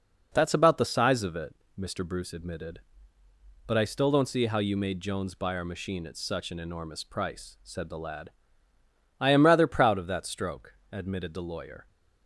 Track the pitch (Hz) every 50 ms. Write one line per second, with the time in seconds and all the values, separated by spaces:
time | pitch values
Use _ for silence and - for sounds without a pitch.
0 | _ _ _ _ _ _ - 151 156 - - 160 156 165 156 - 117 - - 135
1 | 117 131 135 117 101 90 80 85 76 - - _ _ _ _ - 95 87 - -
2 | 92 82 92 90 90 - - 85 85 87 85 78 82 82 - - _ _ _ -
3 | - _ _ _ _ _ _ _ _ - - - _ - 110 110 110 - - -
4 | 139 143 143 143 131 - - 127 120 110 110 107 104 101 101 98 101 98 95 90
5 | 92 101 98 98 95 92 - _ 98 90 92 90 87 87 87 - - - 98 90
6 | 82 76 - - - - 101 90 - - 90 85 85 85 85 85 82 80 78 -
7 | - _ - 110 95 85 - - - - - _ _ - - 92 85 78 82 80
8 | 80 78 78 76 80 - _ _ _ _ _ _ _ _ _ _ _ _ _ _
9 | _ _ _ _ 131 135 143 143 147 160 170 160 165 - - - 135 113 104 95
10 | 87 85 95 82 - - - - 104 87 78 65 - - _ _ _ _ - 101
11 | 90 95 95 92 85 85 80 92 87 85 85 78 69 65 - - - _ _ _
12 | _ _ _ _ _